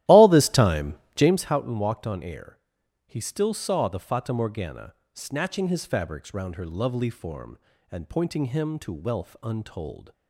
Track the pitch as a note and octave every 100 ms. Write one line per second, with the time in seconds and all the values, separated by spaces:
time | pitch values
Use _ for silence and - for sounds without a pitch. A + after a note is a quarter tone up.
0 | - F#3+ A3 E3 - - G#2 D#2 D2 D2+
1 | _ - D3 F#3 - C#3+ A#2 A2+ G#2 A2+
2 | A2+ F#2+ F2 - - _ _ _ _ _
3 | _ A#2 - - G#3 G#3 - F3+ G#2+ F#2
4 | - B2 - A#2 A2+ G#2+ E2 A#1+ G#1+ _
5 | _ - - C#3 F#3 - F#3 F3 - A2+
6 | E2 D2+ - G2+ F#2 F2 E2+ E2+ B2+ A#2+
7 | B2 - E2+ C#2+ A#1 - _ _ _ F2+
8 | D#2 E3 E3+ D#3 C3 D3+ D#3 D#3 - D#2
9 | G2+ A2 - - A2 A2 G#2+ - D#2 -
10 | - _